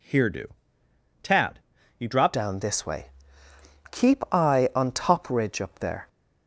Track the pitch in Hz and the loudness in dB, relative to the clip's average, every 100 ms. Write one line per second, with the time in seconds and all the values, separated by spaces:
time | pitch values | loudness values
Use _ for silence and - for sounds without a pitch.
0 | _ 143 113 65 - - _ _ _ _ | _ 0 0 -2 -12 -16 _ _ _ _
1 | _ _ - 196 127 - _ _ _ _ | _ _ 0 2 2 -6 _ _ _ _
2 | 117 131 170 127 104 95 104 - - 76 | -2 2 2 0 -4 -4 -4 -4 -6 -8
3 | - - - - - - - _ - - | -10 -20 -20 -20 -20 -20 -20 _ -18 2
4 | 247 269 - 180 156 135 127 131 127 - | 2 2 0 0 2 4 2 0 -2 -2
5 | - 175 - 123 107 - 95 _ 92 90 | 0 0 2 -2 -2 -6 -10 _ -8 -8
6 | - _ _ _ | -12 _ _ _